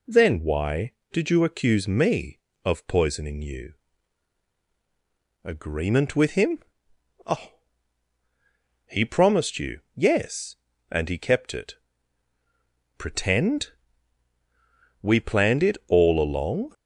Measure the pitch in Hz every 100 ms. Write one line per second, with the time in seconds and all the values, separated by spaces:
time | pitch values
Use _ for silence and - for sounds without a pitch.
0 | - 233 226 92 80 73 73 76 117 _
1 | _ 165 160 170 165 - 127 107 98 98
2 | 190 175 73 - _ _ 95 82 - 90
3 | 78 - 76 73 73 65 60 - _ _
4 | _ _ _ _ _ _ _ _ _ _
5 | _ _ _ _ 85 80 78 76 92 123
6 | 143 147 151 - 240 339 _ _ _ _
7 | _ _ - - - _ _ _ _ _
8 | _ _ _ _ _ _ _ _ _ 95
9 | 113 - 190 202 - - 67 58 _ -
10 | 185 330 - - - - _ _ _ 82
11 | 82 85 - 123 - 62 - - _ _
12 | _ _ _ _ _ _ _ _ _ _
13 | 104 - 101 95 190 294 - _ _ _
14 | _ _ _ _ _ _ _ _ _ _
15 | 98 113 - 107 101 135 190 - _ 87
16 | 85 80 76 69 76 151 285 _